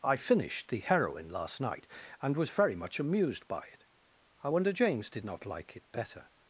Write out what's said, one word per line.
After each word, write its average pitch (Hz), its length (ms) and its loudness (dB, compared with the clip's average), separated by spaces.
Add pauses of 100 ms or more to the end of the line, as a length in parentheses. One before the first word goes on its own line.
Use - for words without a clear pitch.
I 139 120 4
finished - 540 2
the 117 100 0
"Heroine" 80 500 2
last 85 320 -6
night, 120 280 -4 (340)
and 139 160 0
was 156 120 0
very 190 260 4
much 87 240 -6
amused 160 480 0
by 82 140 -4 (120)
it. - 120 -20 (580)
I 139 60 -2
wonder 180 240 4
James 175 380 2
did 107 160 -6
not 95 220 -8
like 85 300 -8
it - 160 -18
better. - 360 -6 (220)